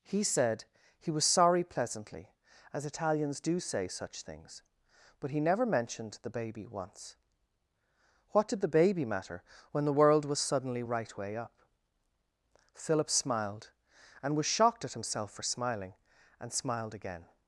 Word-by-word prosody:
"He 200 +1 -1
said 120 - +2 0.3
he 170 - -4
was 155 -2 +3
sorry 175 +1 +7
pleasantly, 120 - -7 0.4
as 145 0 -5
Italians 150 -1 -1
do 165 +4 -1
say 95 - -3
such - - -9
things. 80 -1 -16 0.6
But 145 - -7
he 150 - -1
never 175 +11 +3
mentioned 115 - -2
the - - -8
baby 110 -3 -8
once." - - -12 1.1
What 210 +1 +4
did 240 -5 -3
the 160 -5 +3
baby 170 -3 +5
matter 95 -4 -6 0.3
when 150 0 -1
the 145 - +2
world 150 +1 +7
was 145 0 -1
suddenly 130 -3 -1
right 115 -2 -5
way 100 +1 -7
up? 115 -1 -10 1.1
Philip 155 -2 0
smiled, 110 -5 0 0.5
and 150 +2 -1
was 155 - +1
shocked 230 -3 +4
at 130 - -7
himself 110 -3 -5
for - - -14
smiling, 115 -7 -3 0.4
and 120 +1 -12
smiled 115 -4 -3
again. 90 -5 -11
135 Hz, 150 wpm, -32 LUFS, 110-155 Hz, 1.1 s, sorry